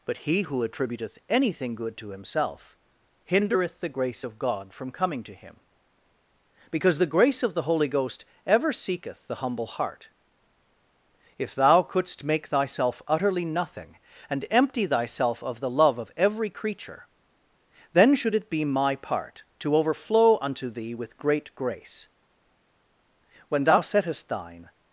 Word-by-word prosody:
"But - - -4
he 170 +7 0
who 135 -8 -4
attributeth 120 0 -5
anything 195 - 0
good 115 0 -7
to 110 -2 -10
himself, 95 -1 -5 0.5
hindereth 185 -3 0
the 175 - -4
grace 130 -2 -3
of 115 -4 -10
God 100 -7 -4
from 130 -1 -10
coming 175 -5 -3
to - - -14
him, - - -21 1.1
because 165 0 +3
the 170 -4 +1
grace 255 +9 +5
of 235 - 0
the 170 - -2
Holy 155 -2 +1
Ghost 135 -2 -1 0.2
ever 230 +11 +4
seeketh 185 -8 0
the - - -6
humble 125 -3 -5
heart. - - -7 1.3
If - - -6
thou 135 +7 +7
couldst 185 -4 -1
make 155 +1 -1
thyself 140 -3 +1
utterly 180 +3 +1
nothing, 170 +2 -6 0.3
and - - -4
empty 245 -4 +3
thyself 120 -3 +1
of 120 -3 -7
the 130 -2 -3
love 140 -2 +4
of 115 -4 -9
every 210 +5 +1
creature, 215 - -8 0.9
then 205 +11 +8
should 225 -4 +1
it 215 0 -2
be 155 -2 -2
My 140 -1 +1
part 135 - -6 0.2
to 150 0 0
overflow 210 +9 +4
unto 135 -2 -4
thee 115 0 -9
with 120 -1 -11
great 150 +1 -1
grace. 125 -2 -4 1.4
When 145 -2 0
thou 160 - +7
settest 175 -8 +2
thine 85 0 -9
150 Hz, 150 wpm, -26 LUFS, 125-185 Hz, 1.4 s, then